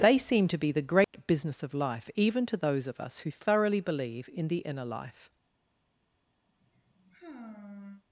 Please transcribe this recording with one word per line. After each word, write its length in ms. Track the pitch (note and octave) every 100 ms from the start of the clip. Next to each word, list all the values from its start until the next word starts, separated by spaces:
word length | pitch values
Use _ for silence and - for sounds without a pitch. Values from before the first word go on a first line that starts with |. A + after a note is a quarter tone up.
They 160 | G#3 C4
seem 300 | - A#3 F#3
to 100 | D#3+
be 140 | D3+
the 100 | D3
great 460 | C3+ F3 G3+ - -
business 340 | D#3+ D#3 C3+
of 140 | C3+
life 340 | C#3+ C#3+ A2+ -
even 320 | - G#3 A#3 A#3+
to 100 | F#3
those 300 | D3+ C#3 C3
of 120 | -
us 200 | - -
who 100 | D#3+
thoroughly 520 | - - G#3+ G#3 G3+
believe 500 | F3+ D3 B2 A#2 -
in 140 | - D#3+
the 100 | F3
inner 240 | - C#3
life. 460 | B2 A#2 C3 - - _ _ _ _ _ _ _ _ _ _ _ _ _ _ _ _ _ F#3 _ F4 C4 A3+ G#3+ G3+ G3+ G3+ G3+ _